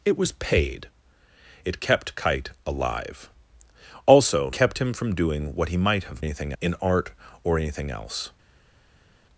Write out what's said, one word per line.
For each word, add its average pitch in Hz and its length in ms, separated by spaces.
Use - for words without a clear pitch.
It 202 140
was 92 140
paid; - 560
it 92 160
kept - 360
Kite 69 360
alive; 64 640
also, 113 460
kept - 260
him 127 160
from - 200
doing 76 400
what 82 140
he 87 80
might 98 280
have - 200
anything, 76 400
in 87 220
art 92 300
or 82 140
anything 73 320
else. 53 420